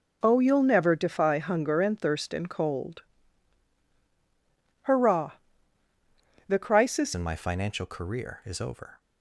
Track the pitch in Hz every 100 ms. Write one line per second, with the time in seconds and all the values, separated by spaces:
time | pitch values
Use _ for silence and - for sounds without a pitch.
0 | _ _ 226 247 254 277 262 208 170 160
1 | 170 - 156 147 160 170 147 151 202 214
2 | 147 147 - - 170 - 156 135 - 165
3 | _ _ _ _ _ _ _ _ _ _
4 | _ _ _ _ _ _ _ _ - 262
5 | 240 170 151 - _ _ _ _ _ _
6 | _ _ _ _ - 190 - 214 262 -
7 | 294 87 85 80 - 90 101 - 95 -
8 | 87 117 - - - 87 64 - - -
9 | _ _